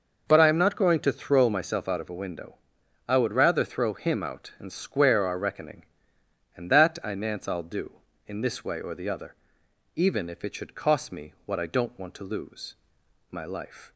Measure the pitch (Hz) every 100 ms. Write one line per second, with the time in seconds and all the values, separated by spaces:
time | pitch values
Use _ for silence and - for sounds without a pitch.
0 | _ _ _ 156 156 160 185 - 185 165
1 | 143 - - 139 120 104 - 104 92 87
2 | 82 87 95 85 - - _ _ _ _
3 | - 131 113 113 151 165 110 - 117 95
4 | 170 120 80 64 - - 98 - - 135
5 | 143 110 92 92 98 - 78 - _ _
6 | _ _ _ _ _ - 87 135 165 -
7 | 104 98 110 107 - 87 82 101 82 -
8 | _ _ - 104 123 - 101 82 87 85
9 | 95 85 78 _ _ _ _ _ _ -
10 | 185 117 85 85 104 - - - 147 147
11 | - 85 78 _ - 92 85 127 120 -
12 | 90 - 95 101 71 - - - _ _
13 | _ _ _ 85 80 92 76 - -